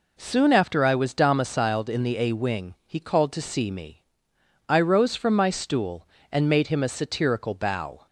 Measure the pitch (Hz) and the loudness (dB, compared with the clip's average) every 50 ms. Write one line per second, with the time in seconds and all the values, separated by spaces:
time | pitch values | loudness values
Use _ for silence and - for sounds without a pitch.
0 | _ _ _ _ - - - 247 277 294 277 202 180 - - 156 135 131 135 127 | _ _ _ _ -12 -2 0 2 4 6 6 4 4 2 2 2 4 4 4 2
1 | 135 127 - - 156 143 139 135 127 - - 131 117 110 107 110 110 120 113 123 | 0 -2 2 2 4 4 4 2 0 -2 -2 0 0 0 0 -2 -2 -2 -4 -2
2 | 123 120 120 104 120 117 113 107 123 127 113 101 90 90 90 _ _ _ - 160 | -2 -2 0 0 0 -2 0 -2 -2 -2 -2 -4 -6 -10 -14 _ _ _ -10 -10
3 | _ - - 160 151 143 - 165 - - - 139 117 101 95 92 80 76 78 _ | _ 0 2 2 2 2 -2 -8 -10 -6 -4 -4 -4 -4 -6 -8 -10 -14 -18 _
4 | _ _ _ _ _ _ _ _ _ _ _ _ _ - 147 165 170 170 185 202 | _ _ _ _ _ _ _ _ _ _ _ _ _ 0 2 2 4 4 4 2
5 | 240 240 - - - 226 214 208 190 190 185 - - - 147 127 104 90 87 85 | 2 0 -2 -4 -2 0 2 2 2 0 -2 -4 -6 -4 -4 -4 -2 -4 -8 -12
6 | _ _ _ _ _ _ - 147 147 147 151 151 147 - 156 147 135 127 - - | _ _ _ _ _ _ -2 0 2 4 2 2 2 0 -2 -2 -2 -4 -4 -6
7 | 156 - - - 170 135 120 110 - 113 101 95 107 101 98 92 80 71 65 - | -8 -8 -4 -2 0 0 0 0 -4 -8 -6 -4 -4 -4 -4 -4 -6 -10 -12 -16
8 | _ _ | _ _